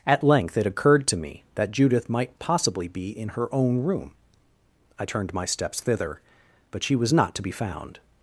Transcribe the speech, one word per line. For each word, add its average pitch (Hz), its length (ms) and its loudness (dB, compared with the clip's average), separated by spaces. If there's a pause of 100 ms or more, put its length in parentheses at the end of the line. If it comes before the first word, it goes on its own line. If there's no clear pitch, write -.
"At 143 180 4
length 139 340 4
it 107 80 2
occurred 143 420 4
to 101 100 0
me 76 260 -10 (100)
that 104 160 -2
Judith 123 400 2
might 120 300 -4
possibly 95 480 -2
be 92 240 -8
in 110 180 -8
her 120 240 -4
own 127 300 2
room. 135 300 -4 (840)
I 104 80 -6
turned 98 300 -4
my 90 120 -2
steps - 360 -4
thither; 90 400 -2 (500)
but 98 140 -6
she 139 100 0
was 117 180 2
not 151 220 4
to - 80 -6
be 95 80 -4
found. 78 480 -8 (240)